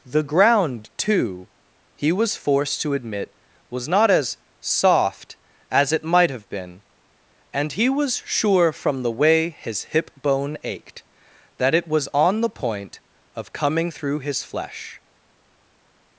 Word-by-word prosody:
The 150 +5 0
ground, 160 - +3
too, 105 - -1 0.4
he 150 +2 0
was 215 +4 +1
forced 140 0 0
to 145 -2 -1
admit 110 -7 -6 0.3
was 125 0 -6
not 205 +6 +4
as 145 -10 +2 0.2
soft - - +2 0.3
as 145 +2 +3
it 160 - 0
might 175 +1 +4
have 120 -5 -11
been, 90 -1 -9 0.7
and 145 +2 -1
he 225 +5 +2
was 275 -1 0
sure 185 -6 +3
from 135 -3 -3
the 120 - 0
way 160 +7 +3
his 115 - -6
hip 160 +1 -1
bone 140 +1 -1
ached, - - -9 0.6
that 130 +4 +3
it 170 +1 +1
was 155 -3 0
on 180 +9 +3
the 230 - +1
point 105 - -6 0.4
of - - -10
coming 165 +4 0
through 150 -2 -4
his 145 0 -3
flesh. - - -9
150 Hz, 145 wpm, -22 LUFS, 130-175 Hz, 0.7 s, not